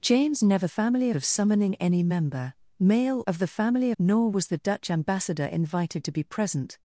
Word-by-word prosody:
James 275 +3 +3
never 195 -3 +3
family 240 +7 0
of 140 - -4
summoning 205 +2 +2
any 175 -1 +1
member, 145 -7 -2 0.2
male 240 +7 +3
of 185 -3 -2
the 185 - 0
family; 240 +7 0
nor 210 +5 +3
was 190 -5 -1
the 170 - -2
Dutch 200 +2 -3
Ambassador 170 -2 -2
invited 165 0 -3
to 160 - -4
be 155 +1 -3
present. 165 -7 -4
190 Hz, 175 wpm, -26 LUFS, 165-215 Hz, 0.2 s, James